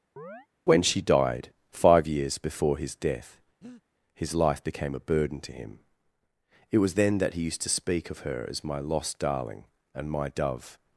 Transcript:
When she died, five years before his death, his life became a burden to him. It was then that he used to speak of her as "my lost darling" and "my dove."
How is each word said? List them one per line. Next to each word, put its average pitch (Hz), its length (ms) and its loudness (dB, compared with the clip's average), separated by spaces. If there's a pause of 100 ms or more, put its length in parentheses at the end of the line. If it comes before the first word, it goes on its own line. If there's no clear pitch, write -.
(680)
When 165 140 6
she - 180 0
died, 65 480 2 (240)
five 85 340 8
years 71 320 -2
before 76 380 -2
his 73 180 -8
death, - 460 -6 (720)
his 80 220 -8
life 78 280 2
became 76 300 -6
a 65 60 -8
burden 73 420 0
to - 100 -16
him. 55 280 -14 (920)
It 113 80 4
was 98 200 4
then 104 240 4
that 92 120 0
he 85 120 -4
used - 180 -4
to - 80 -4
speak - 400 -2
of - 180 -10
her 62 220 -6
as - 120 -8
"my 71 180 -6
lost 76 380 -4
darling" 64 460 -4 (300)
and 73 180 -6
"my 73 160 -2
dove." 67 500 -4 (200)